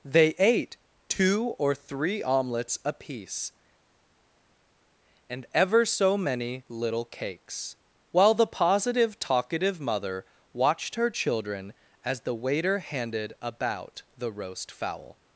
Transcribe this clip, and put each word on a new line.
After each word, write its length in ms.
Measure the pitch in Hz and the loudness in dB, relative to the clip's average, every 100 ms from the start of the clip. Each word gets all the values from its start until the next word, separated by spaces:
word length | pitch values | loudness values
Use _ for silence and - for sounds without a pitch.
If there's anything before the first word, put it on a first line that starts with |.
They 260 | 139 156 160 - | 4 6 6 6
ate 380 | 202 240 120 - _ _ _ | 4 4 -2 -12 _ _ _
two 460 | - 190 208 240 - | 2 2 4 -2 0
or 160 | 143 | 0
three 480 | 135 - 139 160 208 | 0 -6 -4 -2 -2
omelets 560 | - 135 127 117 120 - | 0 2 2 -4 -4 -4
apiece, 680 | - - - 127 95 - - _ _ _ _ _ _ _ _ _ _ _ _ _ _ _ _ _ _ | -4 -6 -10 -12 -10 -10 -10 _ _ _ _ _ _ _ _ _ _ _ _ _ _ _ _ _ _
and 200 | 127 123 | -12 -2
ever 320 | 151 185 226 226 | 0 4 4 4
so 320 | - 190 202 | 2 2 2
many 460 | 170 123 120 127 _ | 0 -2 -4 -6 _
little 360 | 117 117 113 | -4 -2 -2
cakes, 720 | 120 - 107 87 - - - - _ _ _ | -4 -8 -8 -8 -12 -12 -12 -16 _ _ _
while 240 | 175 208 | 4 6
the 140 | 214 226 | 6 2
positive, 720 | - 170 202 247 240 226 208 | 2 2 4 2 2 0 -2
talkative 600 | - 127 - 160 190 180 | 0 0 0 -2 -2 -2
mother 460 | 135 107 98 92 - _ _ | -2 -2 -2 -6 -10 _ _
watched 440 | 120 135 165 - - | 2 2 2 -4 -2
her 160 | 233 | -2
children 600 | - 147 113 104 98 98 - _ _ | 0 0 0 -2 -8 -8 -16 _ _
as 180 | 123 131 | -6 -4
the 120 | - | -4
waiter 460 | 117 127 147 175 196 | -4 0 0 0 -2
handed 540 | - 143 117 110 107 - | -4 -6 -4 -4 -6 -8
about 600 | 120 - 123 101 - - _ - | -10 -4 -4 -4 -8 -16 _ -8
the 140 | 120 | -6
roast 400 | 104 95 92 - | -6 -8 -8 -12
fowl. 480 | - 101 85 69 - _ | -8 -6 -6 -12 -20 _